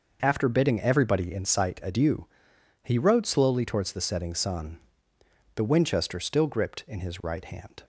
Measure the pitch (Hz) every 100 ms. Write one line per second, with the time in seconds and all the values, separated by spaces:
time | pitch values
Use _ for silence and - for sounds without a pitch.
0 | _ _ 135 143 131 120 135 110 110 139
1 | 113 98 87 95 92 - 92 - 95 95
2 | 147 113 - _ _ _ _ _ - 120
3 | 165 233 - - 131 123 117 107 95 95
4 | - 90 85 85 101 87 78 85 _ _
5 | _ _ _ _ _ - 107 156 160 87
6 | - 87 - 147 156 113 90 - - 92
7 | 87 85 82 85 - - - -